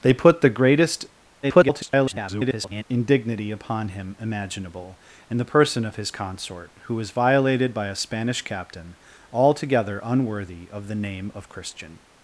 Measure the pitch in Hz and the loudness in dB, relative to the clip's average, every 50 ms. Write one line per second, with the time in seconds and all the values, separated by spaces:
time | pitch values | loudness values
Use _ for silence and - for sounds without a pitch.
0 | - 127 135 - - 170 165 - - 135 104 117 131 127 143 147 165 151 - - | 6 4 4 8 6 6 6 8 4 2 4 4 4 4 6 4 4 2 0 -8
1 | - - _ _ _ _ _ _ - 139 - 180 180 - 139 - - - - 139 | -10 -18 _ _ _ _ _ _ -4 4 6 6 6 6 2 -2 -4 0 2 2
2 | 135 131 - 110 101 92 98 104 123 127 123 110 104 - 101 104 107 _ 123 120 | 2 2 -2 -6 -8 -6 -4 -2 -2 -2 -2 -4 -6 -8 -8 -10 -6 _ -2 -2
3 | 117 107 139 131 110 117 117 104 107 104 107 104 - - 113 110 110 101 92 101 | 2 2 2 2 2 -2 -4 -4 -4 -6 -6 -8 -6 -6 -4 -4 -4 -6 -6 -8
4 | 95 95 101 - 110 113 110 104 98 92 - 101 95 90 85 90 90 92 92 _ | -10 -10 -10 -8 -8 -6 -6 -6 -6 -8 -8 -10 -10 -12 -12 -14 -14 -16 -18 _
5 | _ - - - - _ 113 120 120 - - 151 147 147 - 123 113 107 - - | _ -20 -20 -20 -12 _ -4 -4 -4 2 4 4 4 4 2 -4 -4 -6 -6 -8
6 | 104 - - - 101 95 95 95 - - 95 87 85 82 _ - - - 117 113 | -10 -10 -8 -8 -8 -8 -8 -12 -12 -12 -12 -14 -16 -18 _ -20 -8 -6 -6 -6
7 | 110 101 - 120 120 127 139 139 135 135 131 120 127 123 107 113 104 98 98 - | -6 -4 -2 2 4 6 6 6 4 4 2 2 0 0 -2 -4 -6 -6 -6 -8
8 | - - 113 110 113 120 123 - - - 107 95 87 - - 92 82 87 87 _ | -8 -6 -6 -4 -4 -2 -4 -4 -6 -8 -8 -8 -8 -12 -14 -16 -16 -16 -20 _
9 | - - - - - _ - 120 131 143 151 147 - 143 135 117 107 101 101 101 | -20 -20 -20 -20 -20 _ 0 4 4 4 4 2 0 0 0 0 0 -2 -6 -6
10 | - 117 123 131 131 110 107 104 98 87 90 85 87 - 104 104 101 101 107 104 | -4 0 0 0 0 0 -4 -6 -8 -10 -12 -16 -16 -14 -12 -12 -8 -6 -6 -4
11 | 104 101 95 92 95 104 - 101 92 _ - 95 - - - - - 80 82 - | -4 -6 -6 -8 -10 -10 -12 -12 -16 _ -16 -14 -14 -14 -16 -16 -18 -18 -20 -20
12 | _ _ _ _ | _ _ _ _